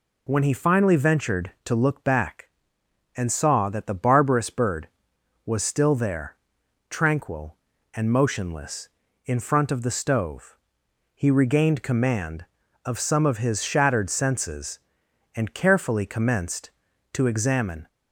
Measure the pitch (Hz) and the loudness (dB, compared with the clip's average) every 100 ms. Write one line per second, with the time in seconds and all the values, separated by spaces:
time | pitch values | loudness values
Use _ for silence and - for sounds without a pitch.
0 | _ _ - 143 143 131 170 190 196 165 | _ _ -4 0 0 0 2 4 4 4
1 | 151 156 - 92 90 _ - 117 131 139 | 4 2 0 -2 -4 _ -2 0 2 0
2 | - 131 87 - - _ _ _ _ _ | 0 0 0 -8 -20 _ _ _ _ _
3 | _ - 123 - 156 131 101 107 - 95 | _ -6 -4 0 2 2 2 -4 -6 -2
4 | 123 139 139 123 - - 110 82 - _ | 4 4 6 0 0 -2 -2 -2 -10 _
5 | _ _ _ _ - 110 - - 147 135 | _ _ _ _ -6 -4 -2 0 0 2
6 | 110 82 76 _ _ _ _ _ _ - | -2 -4 -10 _ _ _ _ _ _ -2
7 | 156 151 - 80 78 _ _ _ _ - | 0 0 -4 -10 -12 _ _ _ _ -4
8 | 110 123 139 - 90 78 71 - - _ | 2 4 2 0 -6 -8 -10 -14 -16 _
9 | _ _ - 123 - 147 143 135 120 - | _ _ -6 -6 0 0 0 -2 -2 -4
10 | - 131 85 67 - _ _ _ _ _ | 0 0 -2 -8 -18 _ _ _ _ _
11 | _ _ 139 135 127 147 156 151 - 117 | _ _ 2 4 4 2 2 0 0 0
12 | 127 113 82 82 - _ _ _ - 117 | 2 0 -4 -10 -14 _ _ _ -8 -6
13 | - 151 151 110 123 107 - 151 143 120 | -2 2 2 0 -2 -2 0 2 4 2
14 | 98 - 135 127 - 73 73 - _ _ | -2 -2 -2 -2 -6 -8 -12 -14 _ _
15 | _ _ _ - 110 - 185 190 - 107 | _ _ _ -6 -6 0 2 2 2 -2
16 | 98 113 113 113 85 - - _ _ _ | -2 -2 0 0 -4 -10 -12 _ _ _
17 | _ - 127 110 120 131 101 80 78 _ | _ -2 0 0 0 0 -2 -8 -16 _
18 | _ | _